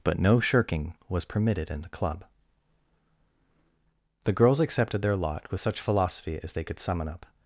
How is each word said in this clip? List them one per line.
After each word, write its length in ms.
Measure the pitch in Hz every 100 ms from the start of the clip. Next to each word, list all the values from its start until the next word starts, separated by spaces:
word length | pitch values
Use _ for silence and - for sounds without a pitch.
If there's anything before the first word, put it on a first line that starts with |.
But 160 | - 82
no 200 | 92 120
shirking 560 | - 127 - 80 78 - -
was 160 | 90
permitted 440 | - 107 110 92 76
in 120 | 76
the 80 | 80
club. 360 | - 87 82 - _ _ _ _ _ _ _ _ _ _ _ _ _ _ _ _ _ _ _
The 80 | -
girls 280 | 98 117 143
accepted 420 | 160 - 113 104
their 140 | 104
lot 360 | 98 80 76 -
with 100 | 95
such 220 | 113 -
philosophy 580 | - 101 90 - - 80
as 120 | -
they 100 | -
could 140 | 80 85
summon 300 | - 87 78
up. 180 | 82 - _